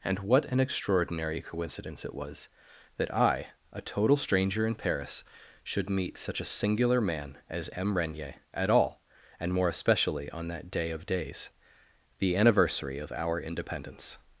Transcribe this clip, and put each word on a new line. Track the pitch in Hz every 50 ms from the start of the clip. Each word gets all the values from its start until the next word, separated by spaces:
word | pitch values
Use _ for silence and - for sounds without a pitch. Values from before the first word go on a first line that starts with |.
| -
And | 95 92 95
what | 98 98 120 143 147
an | - 135 127
extraordinary | 131 135 - - - - 98 90 85 - 85 82 80 78 80 82
coincidence | - - - 82 85 80 - - - 80 78 - -
it | - -
was | 69 71 71 82 - - - _ _ - - - - - _ _
that | - - - -
I, | 107 123 104 67 65 69 - - _ _ _
a | - 101
total | - - - 104 107 117 143
stranger | 139 - - 101 95 95 95 95 110 110
in | 113 113
Paris, | - - 95 80 71 71 - - - - - - - - - - - _
should | - - 101 92 98
meet | 98 98 92 90 -
such | - - - 113 -
a | -
singular | - - - - 104 107 107 123 120 123 127
man | 110 92 82 76 71 69 69 - _ -
as | - 87 82 - -
M. | 90 95 104 101
Regnier | 90 82 80 78 76 73 69 - - _ _ -
at | - 95 98
all, | 113 123 82 - - _ _ _ _ - - - - -
and | 87 90 90
more | 90 92 87
especially | 82 - - - 110 - - 90 78 71 71 -
on | - 82 82
that | 82 85 78 - 90
day | - 90 82 82
of | 80 78 -
days, | - 92 90 78 69 - - - - _ _ _ _ _ _ _ _ _ _ _ _ _ _
the | 95 92 87
anniversary | 95 107 120 104 98 90 78 - - - 69 67
of | 69 73 -
our | - 65 82 85 82 82
Independence! | 71 80 85 85 - - 87 73 - 69 - - - - - - _ - - _